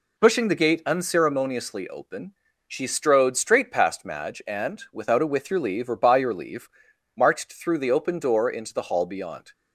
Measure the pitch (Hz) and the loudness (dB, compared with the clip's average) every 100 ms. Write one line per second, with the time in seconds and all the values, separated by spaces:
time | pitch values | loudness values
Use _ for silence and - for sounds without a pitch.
0 | _ _ 220 247 226 160 160 160 - 175 | _ _ 4 4 0 2 2 2 -2 -2
1 | 175 170 156 139 135 123 - 104 90 71 | 0 2 2 0 -2 -4 -8 -10 -10 -12
2 | - 92 185 _ _ _ _ - 131 - | -12 -14 -14 _ _ _ _ -8 -6 -2
3 | 156 139 131 127 - 247 247 127 85 - | 4 4 4 0 2 2 2 2 2 0
4 | 90 76 78 113 - 104 120 208 - - | -10 -8 -8 -10 -10 -6 -6 -8 -16 -10
5 | 107 120 156 139 - 190 120 98 123 113 | 0 2 2 -2 -2 -2 -2 -4 -4 2
6 | 123 131 127 90 64 107 - _ _ _ | 4 4 2 -4 -8 -14 -16 _ _ _
7 | _ - 131 160 - - - 165 131 139 | _ 2 2 2 -8 -8 -4 -2 2 0
8 | 165 175 139 110 123 117 110 - - 87 | 0 -2 0 2 0 -4 -8 -8 -2 -2
9 | 87 95 90 67 - _ _ | -2 -6 -10 -12 -18 _ _